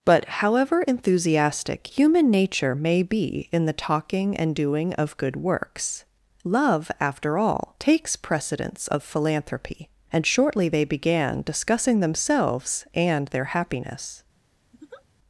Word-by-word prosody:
But 170 -3 +6
however 260 +11 +2
enthusiastic 170 - 0
human 305 0 +6
nature 190 - +2
may 165 +6 +2
be 195 +2 -3
in 170 -1 +2
the 155 - -1
talking 190 +6 -2
and 160 -2 -1
doing 155 +4 -1
of 150 -1 -3
good 135 -3 -3
works, 180 +1 -3 0.4
love 180 - +2
after 145 +2 -1
all 215 -1 -1
takes 315 +3 +2
precedence - - -4
of 145 -2 -2
philanthropy, 155 +1 -4 0.2
and 160 -1 +1
shortly 250 - +3
they 155 -2 +1
began 155 +1 0
discussing 225 - +1
themselves 160 - 0
and 160 -5 +1
their 130 +1 -4
happiness. 175 0 -6
170 Hz, 120 wpm, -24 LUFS, 150-210 Hz, 0.4 s, But